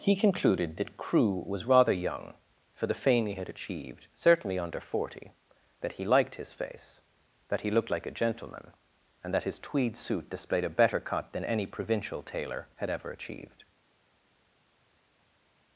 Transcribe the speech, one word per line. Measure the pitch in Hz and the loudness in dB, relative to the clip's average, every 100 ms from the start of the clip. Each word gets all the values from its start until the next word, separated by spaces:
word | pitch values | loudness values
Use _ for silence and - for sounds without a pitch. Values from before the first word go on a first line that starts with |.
He | - | 4
concluded | 190 214 - 131 95 85 87 | 4 4 4 4 4 0 -2
that | 101 - | -6 -6
Crewe | - 165 113 92 | 0 4 4 2
was | 85 98 117 | -2 -6 6
rather | 127 120 | 6 6
young | 92 87 71 50 - _ _ _ | 2 -2 -4 -10 -18 _ _ _
for | - 104 | -6 -4
the | 110 | 0
fame | 139 120 107 | 4 4 2
he | |
had | 98 92 | -4 -8
achieved | - - 85 67 - - | -8 -8 -6 -8 -12 -18
certainly | - 170 170 101 92 | 2 4 6 2 -2
under | 85 - | -2 -6
forty: | - 110 71 - - _ _ _ _ _ | -4 -4 -4 -8 -18 _ _ _ _ _
that | - | -8
he | - | -4
liked | 95 135 127 | 2 2 2
his | - - | -6 -12
face; | - - - - - _ _ _ _ _ | -8 -8 -8 -18 -20 _ _ _ _ _
that | 101 | -2
he | 104 | 2
looked | 113 110 | 2 2
like | 85 - | -4 -4
a | - | -2
gentleman; | 117 110 67 - - _ _ _ _ _ | -2 -2 -10 -12 -16 _ _ _ _ _
and | 92 | -2
that | 92 | 0
his | 101 - | 0 -6
tweed | - 143 120 104 | -4 0 0 -2
suit | - 95 76 | -4 -4 -2
displayed | 92 - 92 | -10 -2 0
a | 87 | 0
better | 80 113 90 | 4 4 4
cut | - 85 - | -2 -4 -4
than | 92 | -6
any | 92 110 95 | -2 -2 -2
provincial | - 95 110 - 78 | -6 -2 -2 -2 -8
tailor | - 85 71 64 - - | -6 -6 -4 -8 -10 -8
had | 98 | -4
ever | 85 76 | -4 -6
achieved. | 73 - - - _ - _ _ _ _ _ _ _ _ _ _ _ _ _ _ _ _ _ _ _ _ | -10 -10 -12 -14 _ -20 _ _ _ _ _ _ _ _ _ _ _ _ _ _ _ _ _ _ _ _